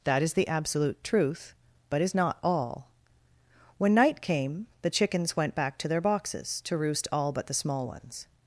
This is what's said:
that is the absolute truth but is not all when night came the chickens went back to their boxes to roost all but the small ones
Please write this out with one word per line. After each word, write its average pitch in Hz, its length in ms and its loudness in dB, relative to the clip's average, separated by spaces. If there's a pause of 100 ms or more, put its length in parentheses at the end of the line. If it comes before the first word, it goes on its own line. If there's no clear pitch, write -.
that 139 200 2
is 160 100 -2
the - 140 2
absolute 151 560 -2
truth 170 500 0 (360)
but 147 120 0
is 185 140 -2
not 180 280 0
all 147 460 -2 (880)
when 202 180 4
night 247 280 6
came 151 440 -2 (160)
the 170 80 0
chickens 175 460 0
went 156 180 0
back 135 240 -2
to - 100 -6
their 165 120 2
boxes - 640 -2
to 170 140 -2
roost 151 340 0
all 143 200 0
but - 140 -4
the - 80 -6
small 139 320 -2
ones - 440 -12 (200)